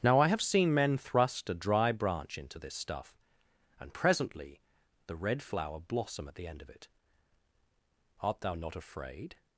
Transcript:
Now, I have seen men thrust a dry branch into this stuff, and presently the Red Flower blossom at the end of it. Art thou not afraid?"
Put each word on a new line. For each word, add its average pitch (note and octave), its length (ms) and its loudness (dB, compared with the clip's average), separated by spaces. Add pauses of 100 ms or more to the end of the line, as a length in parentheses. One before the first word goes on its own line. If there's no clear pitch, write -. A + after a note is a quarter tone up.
Now, B2+ 160 8
I D3 100 6
have G#3+ 120 2
seen F3+ 320 4
men C#3+ 240 4
thrust - 520 2
a F#2+ 40 -2
dry G#2 380 2
branch F#2+ 460 -2
into C#2 200 -12
this - 180 -12
stuff, - 420 -10 (640)
and - 140 -12
presently D2 680 0 (460)
the F2 80 -6
Red G#2+ 280 -2
Flower D#2 360 -4
blossom E2+ 480 -6
at D2 100 -14
the F2 120 -10
end D2+ 140 -10
of - 80 -16
it. - 180 -20 (1300)
Art G#2+ 200 -4
thou F2+ 140 -4
not E2 200 -8
afraid?" D#2 600 -12 (240)